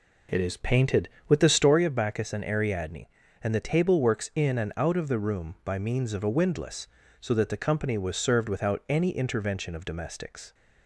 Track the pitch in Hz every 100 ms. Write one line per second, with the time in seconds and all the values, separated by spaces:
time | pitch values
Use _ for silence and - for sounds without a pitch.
0 | _ _ - 92 90 - - 123 131 113
1 | 92 - _ 147 160 - 143 156 175 123
2 | 107 - 107 104 - 107 107 92 80 80
3 | - _ _ _ 113 110 - 160 175 175
4 | 120 107 - - 147 127 104 - 151 175
5 | 151 117 104 101 82 - - 95 107 127
6 | 123 101 104 123 185 143 69 - - _
7 | _ _ - 110 104 104 - 151 143 110
8 | 92 - - 120 110 95 104 101 - 151
9 | 180 - 127 117 101 95 - 82 90 82
10 | 78 - - - - _ _ _